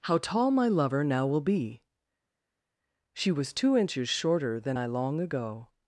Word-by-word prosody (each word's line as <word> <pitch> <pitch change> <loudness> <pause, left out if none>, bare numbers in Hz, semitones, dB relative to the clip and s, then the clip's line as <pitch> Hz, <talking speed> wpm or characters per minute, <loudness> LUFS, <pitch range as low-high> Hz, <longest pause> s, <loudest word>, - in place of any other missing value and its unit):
How 170 -2 +3
tall 230 +9 +1
my 260 -2 +3
lover 145 - +2
now 135 -2 +1
will 150 +3 +1
be! 125 - -2 1.3
She 190 - 0
was 140 -5 -3
two 265 0 +2
inches 150 - 0
shorter 140 -10 0
than 130 +2 -4
I 125 -1 -3
long 130 +6 -3
ago. 120 -9 -6
140 Hz, 165 wpm, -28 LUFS, 125-180 Hz, 1.3 s, How